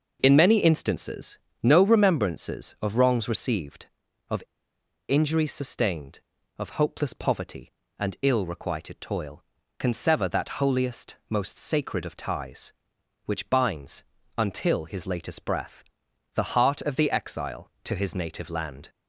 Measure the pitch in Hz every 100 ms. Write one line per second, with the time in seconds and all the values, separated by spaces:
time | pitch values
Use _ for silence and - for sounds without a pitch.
0 | _ _ 135 143 180 226 170 156 - 85
1 | - - - - _ _ 120 156 196 220
2 | 202 156 98 80 - 60 - - 107 107
3 | 127 123 117 110 - 107 69 - - _
4 | _ _ _ 107 - _ _ _ _ _
5 | - 143 151 160 156 - 139 - 110 82
6 | 69 - _ _ _ - 104 - 151 -
7 | 143 - - 117 90 67 65 _ _ -
8 | 101 - 139 120 87 85 95 80 - 78
9 | - 95 76 76 _ _ _ _ 127 113
10 | 165 147 92 92 85 - 139 127 127 120
11 | - - _ 110 95 - - 151 - 98
12 | 85 - - 82 67 64 - _ _ _
13 | _ _ - 104 - 131 123 78 69 -
14 | _ _ _ - 104 - 175 110 80 95
15 | 92 90 - - - 85 - - _ _
16 | _ _ _ - 98 123 127 143 147 135
17 | 156 117 - - 71 60 - _ - 92
18 | 98 92 82 - 85 82 78 67 - _